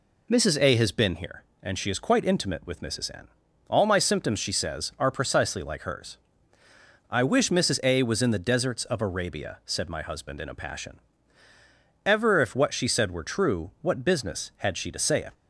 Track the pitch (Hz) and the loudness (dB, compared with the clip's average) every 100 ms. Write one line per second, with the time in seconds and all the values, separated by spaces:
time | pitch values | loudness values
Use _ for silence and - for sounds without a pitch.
0 | _ _ _ 240 220 147 143 113 113 - | _ _ _ 2 4 4 6 6 4 4
1 | 104 85 90 - _ _ 95 95 101 92 | 0 0 -8 -14 _ _ -8 -4 -4 -4
2 | - 226 180 190 98 80 - - 73 - | 0 2 2 0 0 -4 -6 -10 -8 -8
3 | - - - _ _ _ _ 127 208 196 | -8 -10 -18 _ _ _ _ 2 4 4
4 | - 202 - 101 - - 82 69 - - | 2 0 0 -2 -2 -2 -2 -4 -8 -2
5 | 131 - 127 156 117 98 71 76 92 50 | -2 0 0 2 2 -2 -6 -8 -8 -10
6 | - - _ _ _ _ _ - - _ | -12 -20 _ _ _ _ _ -20 -20 _
7 | _ 113 131 262 - 175 165 143 131 131 | _ 0 2 2 4 2 2 2 2 2
8 | 120 110 123 104 90 123 131 117 - 110 | 2 2 2 2 2 0 0 -4 -6 -2
9 | 104 90 87 76 64 - - - 82 80 | -2 -2 -4 -6 -10 -14 -8 -6 -4 -6
10 | - 80 - 71 76 - 71 71 - - | -8 -10 -10 -10 -10 -10 -10 -10 -14 -16
11 | _ _ _ _ - - _ _ _ _ | _ _ _ _ -20 -20 _ _ _ _
12 | 190 214 226 185 120 123 143 - 123 - | 0 2 4 4 2 2 0 0 0 0
13 | 101 85 78 - 180 90 80 _ 160 127 | 0 -2 -6 0 0 0 -4 _ -4 0
14 | 127 175 98 - - _ 104 90 - 87 | 0 0 -2 -8 -12 _ -4 -2 -8 -4
15 | - 143 - _ | 0 0 -2 _